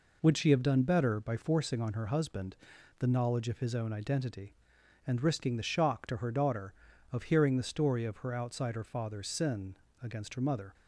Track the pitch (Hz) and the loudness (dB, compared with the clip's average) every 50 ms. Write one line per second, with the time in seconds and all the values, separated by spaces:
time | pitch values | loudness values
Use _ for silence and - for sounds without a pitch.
0 | _ _ _ _ - 160 151 - - 160 139 127 127 143 135 131 127 143 180 175 | _ _ _ _ 4 4 4 6 6 6 6 6 6 4 4 4 4 4 4 4
1 | 139 120 107 107 107 - 117 113 - - 160 160 143 - 135 117 113 110 104 113 | 4 4 0 0 -2 -4 -6 -4 0 0 0 0 0 -2 -4 -2 -2 -2 -2 -4
2 | 113 95 123 156 160 139 - 98 95 95 - _ - - - - - - _ _ | -2 0 0 0 -2 -2 -4 -6 -6 -6 -8 _ -20 -20 -20 -20 -20 -20 _ _
3 | 131 123 123 127 123 120 120 120 117 120 113 - 127 120 120 120 113 110 107 104 | 2 2 2 4 2 2 0 0 -2 -4 -4 -2 -4 -2 -2 -2 -2 -2 -4 -4
4 | 107 - 139 135 127 120 - 98 98 101 _ _ _ _ _ _ _ _ _ _ | -2 -2 -2 -2 -2 -4 -8 -10 -14 -16 _ _ _ _ _ _ _ _ _ _
5 | _ - 123 120 131 165 151 - - 135 120 117 104 - - - 165 151 123 - | _ -2 -2 2 2 0 0 0 -2 -2 -2 -2 -4 -4 0 2 2 2 2 -2
6 | - - 131 110 123 120 117 139 143 143 120 107 95 98 - - - - - - | -6 -8 -6 -4 -4 -4 0 2 0 2 0 -2 -6 -10 -14 -18 -20 -20 -20 -20
7 | - - - 120 - - 165 156 151 139 131 127 123 - - - 151 143 127 117 | -14 -8 -8 -8 0 2 4 6 6 6 4 0 -2 -2 -2 0 2 2 2 0
8 | 117 110 104 - - 127 123 123 120 120 - - 135 120 110 113 107 - - 123 | -2 -4 -6 -6 -6 -6 -4 -4 -6 -6 -6 -4 -4 -4 -4 -4 -8 -6 -6 -6
9 | 113 107 107 101 98 - - - 165 151 120 101 95 95 92 - _ _ _ _ | -6 -4 -6 -8 -8 -8 -4 -2 0 0 0 -2 -6 -8 -12 -14 _ _ _ _
10 | - 113 - 110 104 - - 127 127 147 139 101 98 95 - _ _ | -12 -10 -8 -8 -10 -8 -4 -2 0 0 0 -2 -4 -12 -18 _ _